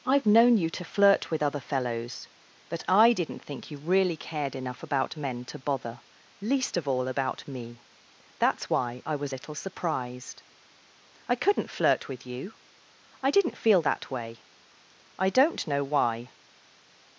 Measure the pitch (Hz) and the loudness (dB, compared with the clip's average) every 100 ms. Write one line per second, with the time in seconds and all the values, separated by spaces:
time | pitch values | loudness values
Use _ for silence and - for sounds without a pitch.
0 | - 277 220 220 240 226 165 - 175 - | 2 2 6 6 6 4 2 -4 -6 4
1 | 202 190 - 156 147 139 - 139 123 117 | 4 4 0 -2 -2 -2 -2 -2 0 -4
2 | 120 - - _ _ _ _ 165 - 190 | -6 -10 -16 _ _ _ _ -8 2 6
3 | 233 196 165 127 - 131 - 143 151 190 | 6 4 -2 -6 -8 -10 -8 -8 0 2
4 | 185 160 - 156 143 131 127 127 - 139 | 2 -2 -6 -4 -4 -4 -6 -8 -2 -2
5 | 127 156 143 120 123 139 147 135 117 120 | -2 -4 -4 -6 -8 -6 -2 -2 -4 -10
6 | _ _ _ _ 208 269 - 175 143 127 | _ _ _ _ -2 -2 0 -2 0 0
7 | 127 131 131 - - 131 120 117 _ _ | 0 -2 -2 -4 -8 -8 -8 -12 _ _
8 | _ _ _ _ 240 - - 151 120 123 | _ _ _ _ 0 0 -2 0 0 -6
9 | 143 147 143 131 - 147 165 - 175 143 | -4 -4 -4 -6 -8 -10 -10 -4 -4 -2
10 | 123 127 - - _ _ _ _ _ _ | -4 -8 -12 -18 _ _ _ _ _ _
11 | _ _ - 240 - - - - 160 135 | _ _ -4 0 2 0 -4 0 2 2
12 | - 131 127 123 185 - _ _ _ _ | -2 -10 -6 -6 -8 -12 _ _ _ _
13 | _ - 269 392 - - 226 190 147 - | _ -4 2 2 0 0 4 4 4 -2
14 | - 131 117 117 _ _ _ _ _ _ | -6 -6 -6 -12 _ _ _ _ _ _
15 | _ - 190 247 311 - - 143 139 147 | _ -2 2 4 2 0 -2 -2 0 2
16 | 123 113 123 _ _ _ _ _ _ _ | 2 -2 -10 _ _ _ _ _ _ _
17 | _ | _